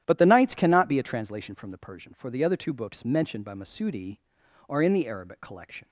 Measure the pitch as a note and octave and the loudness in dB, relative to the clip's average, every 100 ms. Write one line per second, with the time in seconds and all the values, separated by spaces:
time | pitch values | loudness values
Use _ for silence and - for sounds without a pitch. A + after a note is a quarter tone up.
0 | - E3 F3 A#3+ C4 - F3 F3 F3+ C#3 | 0 6 8 8 6 2 4 4 4 0
1 | - A#2+ G#2+ G#2 - G2 G2+ F#2 - F2+ | -2 -6 -6 -10 -12 -14 -14 -14 -16 -18
2 | - - B2+ B2+ D#3+ F#3 - B2+ G#2+ - | -18 -14 -8 -2 0 0 -4 -6 -8 -8
3 | A#2 D#3 D#3 A2 G2+ G2 F#2+ - G#3+ A#2+ | -2 0 0 -6 -10 -12 -14 -6 -6 -6
4 | F#2 G2+ _ _ _ _ _ C#3+ E3+ G3 | -10 -14 _ _ _ _ _ 0 2 2
5 | B2+ G2+ F2+ - - F#2+ F2 - _ | 0 -8 -12 -18 -16 -16 -16 -18 _